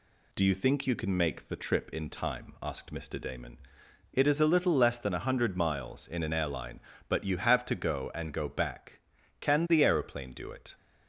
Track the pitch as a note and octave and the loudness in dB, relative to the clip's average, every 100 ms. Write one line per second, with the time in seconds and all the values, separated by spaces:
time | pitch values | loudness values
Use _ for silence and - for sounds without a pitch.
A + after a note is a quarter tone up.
0 | _ _ _ - G2 F#2+ B2+ C#3 C3+ A#2 | _ _ _ 2 4 4 2 2 0 -2
1 | G2 F#2 E2+ - - - - F2 - D#2+ | 0 2 2 0 -8 -8 0 0 0 -6
2 | D2+ - D#2+ A#1+ - - D2+ D2+ - D2 | -4 -4 -4 -4 -10 -8 -8 -8 -8 -8
3 | - - C2 B1+ A#2+ A2 - - - - | -6 -6 -8 -10 -12 -16 -20 -20 -20 -20
4 | _ - C3+ C#3+ D#3 F3 F3+ D3 A#2+ - | _ 0 2 4 4 4 4 4 4 4
5 | - F2 B2+ C3 A#2 F2+ E2 C#2+ A#1+ A#1 | -2 -2 -2 0 0 2 0 0 -6 -10
6 | - E2 D#2+ D#2+ D2+ C#2 A#1+ A1+ - - | -6 -2 0 0 -2 -4 -8 -12 -18 -20
7 | - F#2 G2 F2 A#2 B2 - A2 E2+ C#2+ | -4 -2 0 0 4 2 2 -2 0 -2
8 | C2+ - D#2+ D#2 D2+ - D#2 B1 - - | -4 -4 -4 -4 -4 -2 -2 -4 -18 -20
9 | _ _ _ _ - D3 E3 D#3+ B2 D#2+ | _ _ _ _ 0 2 4 4 6 4
10 | - D2+ B1+ B1 A1 G#1+ - - _ _ | 0 -8 -10 -10 -12 -12 -16 -18 _ _